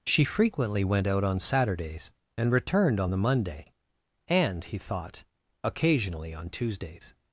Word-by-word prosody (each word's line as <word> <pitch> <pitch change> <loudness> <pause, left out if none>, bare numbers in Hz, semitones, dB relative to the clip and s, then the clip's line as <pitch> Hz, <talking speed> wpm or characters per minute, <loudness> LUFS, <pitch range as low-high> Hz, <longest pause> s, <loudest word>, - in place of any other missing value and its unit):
She 155 - +6
frequently 140 - +1
went 100 0 +1
out 100 0 +1
on 95 -1 0
Saturdays 90 -11 +1 0.3
and 120 +1 +1
returned 130 - +3
on 95 -1 0
the 95 - -1
Monday 100 - -1 0.5
and, 165 - +2
he - - -8
thought, - - -8 0.4
occasionally 95 - 0
on 80 +1 -10
Tuesdays. 95 -7 -7
100 Hz, 140 wpm, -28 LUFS, 90-130 Hz, 0.5 s, She